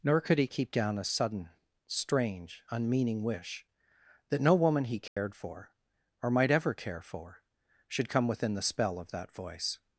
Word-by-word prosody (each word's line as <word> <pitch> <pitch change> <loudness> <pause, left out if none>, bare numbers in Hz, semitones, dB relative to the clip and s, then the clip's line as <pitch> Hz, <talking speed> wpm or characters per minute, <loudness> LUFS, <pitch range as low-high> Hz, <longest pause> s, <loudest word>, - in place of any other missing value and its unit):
Nor 150 +3 +5
could 170 -3 +3
he 140 - +4
keep 130 -1 -4
down 105 -4 0
a 100 - -5
sudden 100 -3 -1 0.4
strange 105 - -1
unmeaning 115 -1 0
wish 105 -6 -5 0.6
that 145 - 0
no 155 +6 +7
woman 160 -6 +4
he 115 -3 -4
cared 100 0 -5
for, - - -13 0.5
or 120 - -1
might 130 +3 +5
ever 155 +2 +4
care - - -8
for, - - -14 0.5
should 130 -4 -2
come 130 -2 +3
within 115 -1 -1
the 100 - -4
spell 95 -4 0
of 85 - -13
that - - -9
voice. - - -5
120 Hz, 175 wpm, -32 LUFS, 105-135 Hz, 0.6 s, no